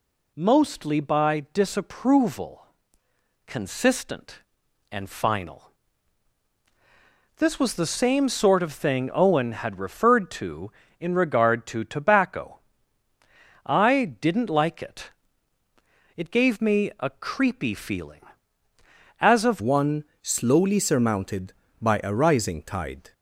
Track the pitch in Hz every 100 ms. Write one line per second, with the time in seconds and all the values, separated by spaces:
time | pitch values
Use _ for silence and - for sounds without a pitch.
0 | _ _ _ - 185 285 294 - 151 147
1 | 139 151 151 151 139 202 196 208 - -
2 | 247 277 220 123 76 - _ _ _ _
3 | _ _ _ _ - 220 190 - 254 254
4 | - 107 - - _ _ _ _ _ 101
5 | 98 - 113 107 87 71 _ _ _ _
6 | _ _ _ _ _ _ _ _ _ _
7 | _ _ _ _ 311 - 254 - 165 -
8 | 247 269 269 - 202 185 170 - 156 131
9 | 127 - 190 156 120 110 113 92 95 -
10 | 226 240 175 - 95 76 98 _ _ _
11 | 170 180 170 135 113 117 - 117 107 151
12 | 147 208 180 - 65 - _ _ _ _
13 | _ _ _ _ _ _ - 151 220 277
14 | 220 113 156 190 220 151 160 - - -
15 | - _ _ _ _ _ _ _ _ _
16 | _ - 170 233 254 208 220 208 202 -
17 | 135 _ - - 262 - 123 98 - 95
18 | 76 - - _ _ _ _ _ _ _
19 | _ _ 202 233 240 220 107 143 147 151
20 | - _ - - 117 151 196 202 - 139
21 | 117 101 95 101 92 _ _ _ 110 104
22 | 101 104 160 135 98 80 - 95 71 65
23 | - _